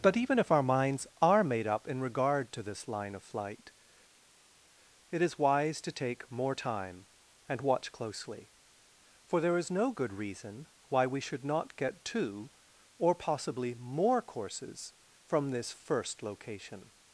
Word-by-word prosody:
But 195 +2 +7
even 255 +1 +4
if 205 - +3
our 150 -3 +8
minds 135 +1 +2
are 195 +6 +9
made 115 - 0
up 105 0 0
in 135 -4 -3
regard 130 +1 +1
to 115 - -7
this 105 -2 -9
line 100 -1 -5
of 95 - -13
flight, 105 -1 -8 1.4
it 170 - -1
is 175 -3 +2
wise 145 +2 +4
to 170 - -5
take 130 -3 -5
more 130 +3 -1
time 95 -5 -5 0.4
and - - -2
watch - - +2
closely, - - -9 0.8
for 175 - +2
there 175 +1 +3
is 175 - -2
no 220 +9 +2
good 130 - -3
reason 105 - -9 0.2
why 130 -2 +5
we 135 +2 -2
should 135 - -6
not 155 +3 -1
get 130 -2 -3
two 105 - -3 0.5
or 175 +1 +6
possibly 130 -7 -2
more 180 - +3
courses - - -8 0.3
from 145 -4 +1
this 120 -3 -3
first - - -3
location. 105 -1 -10
135 Hz, 160 wpm, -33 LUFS, 115-165 Hz, 1.4 s, are